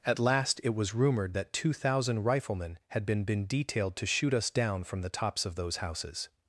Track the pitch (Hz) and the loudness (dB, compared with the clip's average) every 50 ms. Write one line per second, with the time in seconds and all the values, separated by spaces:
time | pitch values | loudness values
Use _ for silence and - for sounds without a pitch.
0 | - 123 120 - 117 123 131 135 131 - - - - 123 110 110 107 92 107 117 | 2 0 2 4 4 4 4 4 4 0 -2 0 0 0 0 2 0 0 2 2
1 | 131 143 135 110 98 92 87 98 95 - - - - 160 147 - - 135 131 135 | 4 4 4 2 0 0 -2 -4 -4 -4 -6 0 0 0 0 2 0 0 2 2
2 | 127 123 117 110 101 117 131 143 - - 104 92 87 85 85 - _ _ - 113 | 0 0 0 2 2 2 2 0 0 -2 -4 -4 -4 -6 -8 -12 _ _ -4 -2
3 | 104 107 107 104 101 98 107 104 98 98 131 139 143 - - 113 98 95 92 - | 0 2 0 0 2 0 0 0 0 0 -2 -2 -2 0 0 0 0 0 -2 -4
4 | 107 95 - - 151 143 127 117 107 - _ 123 117 107 98 92 90 - - 95 | -2 -2 0 2 2 2 2 2 0 0 _ 2 2 2 0 -2 -4 -4 -4 -4
5 | 90 92 - - 113 104 - - - 98 85 87 87 85 85 - 98 85 80 - | -4 -4 -4 -2 -2 -2 -2 -2 -4 -4 -4 -4 -4 -4 -4 -4 -4 -6 -6 -6
6 | - - - - - - _ _ _ | -8 -8 -10 -10 -12 -12 _ _ _